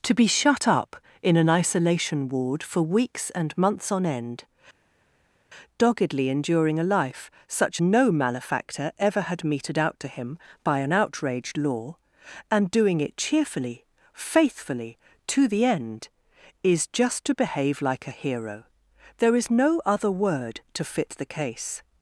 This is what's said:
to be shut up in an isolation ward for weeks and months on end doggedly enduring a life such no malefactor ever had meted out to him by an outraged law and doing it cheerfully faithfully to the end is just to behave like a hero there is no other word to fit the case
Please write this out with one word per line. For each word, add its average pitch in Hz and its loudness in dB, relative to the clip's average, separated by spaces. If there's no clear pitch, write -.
to 220 2
be 233 6
shut - 2
up 151 0
in 170 6
an 165 6
isolation 170 2
ward 131 -2
for - -2
weeks 190 0
and 156 -4
months 190 0
on 190 0
end 120 -4
doggedly 175 2
enduring 156 2
a 165 0
life 175 -2
such - -2
no 208 4
malefactor 139 -2
ever 202 0
had 170 -6
meted 151 -2
out 156 0
to 139 -12
him 131 -10
by 143 2
an 139 -2
outraged 147 -2
law 135 -4
and 202 2
doing 202 4
it - -2
cheerfully - -2
faithfully 123 -2
to 277 2
the 208 2
end 123 -2
is 175 2
just - -2
to 285 0
behave 143 -2
like 131 -2
a 135 -12
hero 113 -6
there 233 4
is 240 0
no 277 2
other 202 0
word 165 -2
to 165 -6
fit - -6
the 135 -6
case - -8